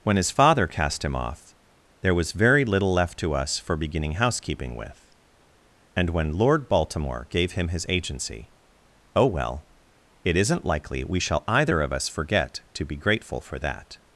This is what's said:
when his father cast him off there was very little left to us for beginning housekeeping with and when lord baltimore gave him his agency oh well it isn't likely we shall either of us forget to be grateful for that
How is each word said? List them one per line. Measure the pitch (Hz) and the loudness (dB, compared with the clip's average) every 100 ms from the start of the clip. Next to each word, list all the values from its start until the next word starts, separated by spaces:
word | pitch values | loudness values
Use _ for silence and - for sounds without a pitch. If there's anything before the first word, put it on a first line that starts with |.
when | 110 98 | 4 2
his | 90 | 2
father | - 143 151 - | 4 6 6 0
cast | - 73 - | 0 -2 -2
him | 73 | -4
off | 67 60 76 - _ _ _ _ _ | -4 -6 -8 -18 _ _ _ _ _
there | 95 | 2
was | 87 82 | 2 0
very | 92 113 143 | 2 4 4
little | 120 98 98 | 4 2 4
left | 90 87 - | 2 0 -2
to | 85 | -2
us | 69 69 - | -2 -2 -6
for | - | -4
beginning | 80 78 80 76 | -4 -2 -2 -4
housekeeping | 80 120 - - 65 64 | 0 -2 -2 -6 -6 -8
with | 58 - - _ _ _ _ _ _ _ _ _ | -10 -12 -16 _ _ _ _ _ _ _ _ _
and | - 87 | -2 0
when | 82 78 82 | 0 -2 2
lord | 120 156 127 | 2 2 2
baltimore | 95 78 87 71 60 58 | 0 2 -4 -6 -6 -4
gave | 87 90 | -2 -2
him | - 85 | -2 -4
his | 85 - | -4 -2
agency | 90 - 67 - 55 - _ _ _ _ _ _ | -4 -4 -8 -8 -10 -16 _ _ _ _ _ _
oh | 101 127 | 2 2
well | 82 58 69 - _ _ _ _ _ | 2 -4 -8 -14 _ _ _ _ _
it | 92 85 | 0 2
isn't | 107 175 | 2 0
likely | - 78 - 65 | 0 -2 -2 -6
we | 67 90 | -2 -2
shall | - 76 - | 0 -2 2
either | 120 151 85 | 0 2 2
of | 71 | 0
us | 67 - | -2 -4
forget | - 76 101 67 - - | -6 0 0 0 -8 -16
to | - | -8
be | 73 | -6
grateful | 73 104 107 - 62 | -4 0 -2 -2 -10
for | - 67 | -8 -6
that | 73 - - - _ | -6 -6 -14 -20 _